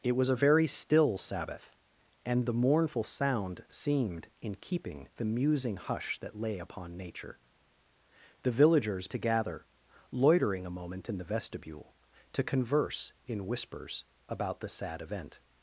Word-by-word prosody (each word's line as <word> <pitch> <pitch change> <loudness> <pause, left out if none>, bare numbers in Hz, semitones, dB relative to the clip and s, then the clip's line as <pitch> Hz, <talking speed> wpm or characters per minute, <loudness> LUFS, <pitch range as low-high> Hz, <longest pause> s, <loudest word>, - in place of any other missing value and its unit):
It 125 - +2
was 130 +1 +3
a 130 - +4
very 150 +5 +6
still 150 -5 +5
Sabbath, - - -1 0.5
and 125 0 +1
the 120 - -1
mournful 135 +1 +3
sound 105 -8 -1
seemed 125 - +1
in 105 -4 -6
keeping 95 - -7
the 115 - -3
musing 125 0 +1
hush 90 - -4
that - - -11
lay 110 -3 -4
upon 85 0 -11
nature. 90 -7 -11 1.0
The 125 - +2
villagers 115 - +4
to - - -4
gather, 115 -1 -1 0.5
loitering 125 - +4
a 90 - -8
moment 90 +3 -9
in 100 -4 -3
the 90 - -8
vestibule 80 -2 -5 0.4
to - - 0
converse 135 +3 0
in 105 -6 -5
whispers 115 - -4 0.2
about - - -4
the - - -7
sad - - -1
event. - - -9
115 Hz, 145 wpm, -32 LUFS, 95-140 Hz, 1.0 s, very